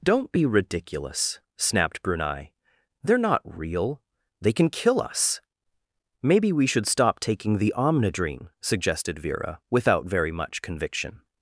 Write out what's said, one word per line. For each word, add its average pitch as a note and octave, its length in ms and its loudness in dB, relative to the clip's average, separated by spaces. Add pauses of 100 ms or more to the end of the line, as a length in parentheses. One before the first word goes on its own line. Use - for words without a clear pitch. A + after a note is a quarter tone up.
"Don't B3+ 280 2
be E3 140 2
ridiculous!" F2 920 -2 (180)
snapped - 440 0
Brunei. D2+ 500 -4 (520)
"They're A#3 140 4
not A3 260 -2
real. F2 580 -4 (400)
They A2 120 2
can E3 160 4
kill A#3+ 320 2
us!" - 400 -2 (800)
"Maybe G3 300 4
we C#3+ 140 4
should A#2 200 0
stop - 340 0
taking G#2+ 380 0
the G#2 180 2
Omnidrene?" G2+ 760 0 (100)
suggested E2+ 580 -2
Vera, D#2+ 420 -6 (100)
without A#2 360 2
very F2 260 0
much E2 300 -8
conviction. - 600 -8 (200)